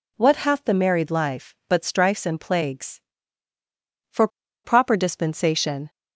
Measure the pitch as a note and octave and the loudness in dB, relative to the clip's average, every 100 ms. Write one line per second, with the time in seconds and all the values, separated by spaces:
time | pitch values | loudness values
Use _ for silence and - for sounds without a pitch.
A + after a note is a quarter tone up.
0 | _ - A#3+ D4 C#4+ C#4+ - F#3+ F#3 F3 | _ 2 2 2 0 -2 0 2 2 2
1 | D#3 D#3+ D3 - - _ _ F3+ - - | 0 -2 -2 -6 -12 _ _ -2 0 0
2 | F#3 G#3 F3 D#3+ - F3+ D3+ C3+ - - | 0 0 -4 -6 -2 -2 -2 -6 -14 -18
3 | _ _ _ _ _ _ _ _ _ _ | _ _ _ _ _ _ _ _ _ _
4 | _ - A3 _ _ _ - A#3+ C4 G#3 | _ -2 -2 _ _ _ 2 2 2 0
5 | F3+ - D#3+ D#3 E3 D#3+ D#3 C#3 D3+ _ | -2 -2 -4 0 -2 0 -4 -6 -10 _
6 | _ | _